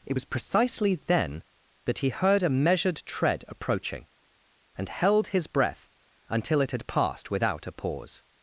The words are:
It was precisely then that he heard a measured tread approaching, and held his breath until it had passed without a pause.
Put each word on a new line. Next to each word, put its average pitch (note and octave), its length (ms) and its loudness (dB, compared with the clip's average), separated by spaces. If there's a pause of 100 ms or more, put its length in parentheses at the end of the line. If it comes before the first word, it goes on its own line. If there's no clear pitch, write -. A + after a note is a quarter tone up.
It - 100 -4
was - 120 -2
precisely G3+ 680 2
then F#2 480 0 (420)
that A#2+ 140 0
he C3+ 100 2
heard F#3+ 340 2
a E3+ 60 2
measured D#3+ 560 2
tread - 420 0
approaching, - 600 -4 (720)
and F#2+ 100 -4
held G#3 420 2
his F3+ 180 0
breath A2 420 -2 (400)
until A#2 320 0
it C3+ 100 0
had A#2 160 -4
passed - 440 -2
without G2 360 -2
a F2+ 40 -6
pause. C#2+ 520 -8 (200)